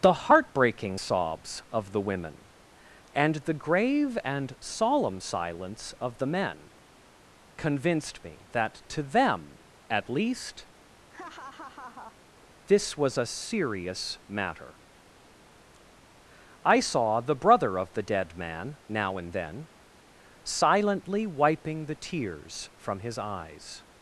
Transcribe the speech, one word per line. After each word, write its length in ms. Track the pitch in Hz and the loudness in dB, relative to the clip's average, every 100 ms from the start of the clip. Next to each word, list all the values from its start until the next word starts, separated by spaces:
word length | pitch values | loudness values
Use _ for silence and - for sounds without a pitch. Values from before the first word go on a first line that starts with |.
The 300 | 190 165 - | 8 6 8
heartbreaking 640 | 311 - 139 123 - 101 | 6 6 4 2 2 -6
sobs 640 | 95 - 101 82 80 - - - | -6 0 0 0 -4 -10 -14 -4
of 180 | 113 98 | -4 -2
the 100 | 104 | -2
women, 520 | 101 95 82 71 - - - - - - - | 0 -4 -6 -12 -20 -20 -20 -20 -20 -20 -4
and 220 | 135 151 | 2 2
the 180 | 151 151 | 2 -2
grave 640 | 156 - 175 247 285 294 226 | -4 0 2 2 2 0 -2
and 320 | 135 139 135 - | -2 -4 -6 -10
solemn 600 | - - 226 285 139 95 | -12 -2 2 2 0 -4
silence 760 | - 95 85 85 92 110 - | -6 -4 -4 -6 -10 -10 -14
of 260 | - 123 117 | -8 -8 -2
the 80 | 135 | -2
men, 420 | 175 156 76 71 - - - - - - - - - | 0 -2 -6 -18 -20 -20 -20 -20 -20 -20 -20 -20 -6
convinced 680 | 156 143 151 160 - - | -2 0 0 0 -2 -14
me, 220 | 85 76 - | -16 -18 -4
that 320 | 120 110 - - | 0 0 -4 -8
to 120 | - | -8
them 560 | 139 214 262 95 73 - - - - | 0 2 4 2 -4 -20 -20 -20 -2
at 180 | 107 - | -2 0
least, 600 | 131 226 254 - - - - - - - - 349 - 269 269 285 - 254 233 - - - - - - - | -2 -2 -4 -10 -16 -20 -20 -20 -20 -20 -16 -16 -14 -16 -14 -16 -16 -18 -16 -20 -20 -20 -20 -20 -20 4
this 300 | 196 - - | 4 4 0
was 200 | 139 127 | 0 2
a 160 | 120 | -4
serious 840 | - - 226 143 98 87 92 - - - | -6 -6 -2 -2 -2 -6 -6 -8 -10 -6
matter: 540 | 101 92 80 65 - - - - - - - - - - - - - - - - - - - | -4 -4 -6 -16 -20 -20 -20 -20 -20 -20 -20 -20 -20 -20 -20 -20 -20 -20 -20 -20 -20 -20 0
I 160 | - 233 | 6 6
saw 400 | - 139 113 110 | 6 2 4 2
the 160 | 120 139 | 0 2
brother 420 | 190 233 123 92 | 6 8 6 0
of 140 | 92 | -2
the 100 | - | -4
dead 340 | 98 101 90 85 | 0 0 0 -6
man 420 | 85 80 113 147 - | -8 -6 -8 -10 -6
now 280 | 107 98 95 | -2 -2 -4
and 160 | 85 | -6
then 360 | 92 80 98 160 - - - - - - - | -6 -6 -10 -16 -20 -20 -20 -20 -20 -20 -14
silently 840 | - - 156 190 208 196 - 202 | -8 2 4 4 2 0 -2 -4
wiping 640 | 220 143 147 156 160 156 151 | -4 4 4 4 -4 -8 -8
the 140 | 151 | -10
tears 680 | - 175 107 78 - - - | -6 -4 -4 -6 -12 -14 -14
from 240 | - - 98 | -10 -6 -4
his 180 | 113 110 | -4 -6
eyes. 680 | 104 95 80 76 - - - - | -6 -6 -10 -14 -16 -18 -20 -20